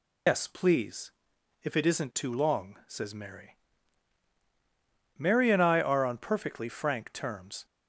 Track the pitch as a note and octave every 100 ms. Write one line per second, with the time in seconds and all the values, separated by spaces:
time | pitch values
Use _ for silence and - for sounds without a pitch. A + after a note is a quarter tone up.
0 | _ _ - B2+ - - F#3 D#3 G#2 -
1 | - _ _ _ _ _ D3+ D#3+ D#3 E3
2 | C#3 - C3 A#2+ D3+ B2+ F#2+ G#2+ _ -
3 | G#2+ G#2 G2+ F#2+ G2 _ _ _ _ _
4 | _ _ _ _ _ _ _ _ _ _
5 | _ - D#3 A#3+ B3 G3 F3 E3 C#3 C#3
6 | C3 A#2+ - G#3+ D3 - A#2 - D3+ B2
7 | - - C3+ G2+ F#2 - - _